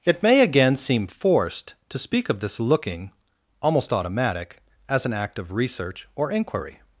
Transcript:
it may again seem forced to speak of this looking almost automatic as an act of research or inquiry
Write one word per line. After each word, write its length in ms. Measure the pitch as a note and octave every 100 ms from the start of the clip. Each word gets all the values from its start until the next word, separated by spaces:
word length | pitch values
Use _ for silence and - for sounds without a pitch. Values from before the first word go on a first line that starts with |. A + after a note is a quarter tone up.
it 200 | - E3+
may 180 | G#3+ C4+
again 360 | A3 C#3 C3 C3+
seem 280 | - A#2+
forced 680 | G2 - G2 B2 E2+ - - - _
to 100 | -
speak 280 | - A#3+ A#3+
of 120 | G#2
this 200 | G#2 -
looking 520 | A#2 D#3 G#2 E2+ G2 _ _ _ _ _
almost 320 | D#3 D#3 -
automatic 640 | G#2 F2 G#2 B2+ F2 F2 - _ _ -
as 160 | C3+
an 80 | B2+
act 240 | G#2+ G#2 -
of 140 | F2
research 560 | G2 B2+ - F2+ F#2+ -
or 160 | - D3+
inquiry 500 | G#3+ A3 F#2+ - - _ _